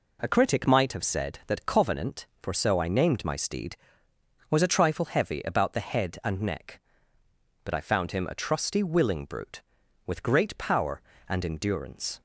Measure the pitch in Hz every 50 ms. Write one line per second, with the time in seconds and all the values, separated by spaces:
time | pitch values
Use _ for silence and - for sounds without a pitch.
0 | _ _ _ - - 120 - 233 262 - - 127 - 131 131 135 135 131 - 92
1 | - - - 78 69 71 - - - - 104 - - - - - - - 80 69
2 | 85 135 - - - _ _ _ - 98 90 - - 113 98 87 82 85 92 120
3 | 160 175 131 - - 80 71 71 - - 69 64 55 - - _ _ _ _ _
4 | _ _ _ _ _ _ _ _ _ _ 156 156 175 175 - - 175 156 156 -
5 | 170 - - 156 - - 78 73 - - 90 107 98 - - 110 - - - 123
6 | 98 87 - - - 110 95 92 107 101 78 - - - - - _ _ _ _
7 | _ _ _ _ _ _ _ _ _ _ _ _ _ - 82 76 - - 107 98
8 | 87 85 - 95 92 80 - - - - 156 151 - - - 202 202 170 156 175
9 | 147 107 90 76 71 - 71 55 50 _ - - _ _ _ _ _ _ _ _
10 | _ - 90 - - 117 123 156 220 214 - - - - 185 131 82 71 69 -
11 | _ _ - - - - 95 92 90 85 80 78 - 101 98 78 67 64 - -
12 | - - - -